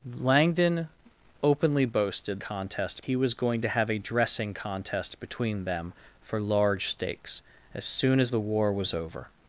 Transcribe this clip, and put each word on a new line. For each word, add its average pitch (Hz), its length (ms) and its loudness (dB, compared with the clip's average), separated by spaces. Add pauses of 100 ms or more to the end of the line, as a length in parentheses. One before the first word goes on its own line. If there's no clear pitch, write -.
(180)
Langdon 165 680 4 (560)
openly 143 420 4
boasted 104 560 -2
contest 95 640 -6
he 131 140 -2
was 127 180 2
going 120 300 0
to 113 60 0
have 110 200 0
a 107 100 0
dressing 113 540 0
contest 98 640 -6
between 107 460 -4
them 87 280 -4 (320)
for 110 140 -4
large 104 500 2
stakes - 520 -6 (340)
as - 100 -4
soon 131 340 4
as 123 120 2
the 120 80 0
war 107 340 0
was 98 200 -2
over. 80 360 -6 (200)